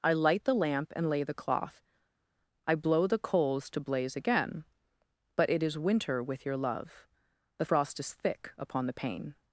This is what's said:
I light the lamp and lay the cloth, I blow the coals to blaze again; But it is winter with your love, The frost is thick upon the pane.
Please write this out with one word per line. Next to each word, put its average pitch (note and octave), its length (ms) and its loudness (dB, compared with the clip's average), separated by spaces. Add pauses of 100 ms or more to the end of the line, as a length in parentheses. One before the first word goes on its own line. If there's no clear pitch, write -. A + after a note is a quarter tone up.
I E3 100 4
light D#3+ 320 4
the C4 100 4
lamp D3+ 400 0
and E3 140 0
lay D3 140 0
the D3 100 -4
cloth, - 480 -4 (840)
I D#3+ 100 4
blow D#3+ 320 2
the G#3+ 120 2
coals C#3+ 520 2
to - 80 -4
blaze C3 360 -2
again; D#3+ 500 0 (680)
But E3 140 4
it E3 120 2
is D#3 160 -2
winter D#3 460 0
with C3 220 -6
your C3+ 120 -2
love, C3 500 -6 (500)
The E3 80 0
frost D3+ 360 2
is - 140 -8
thick - 460 -4
upon B2+ 280 -2
the B2 60 -2
pane. C3 420 -6 (180)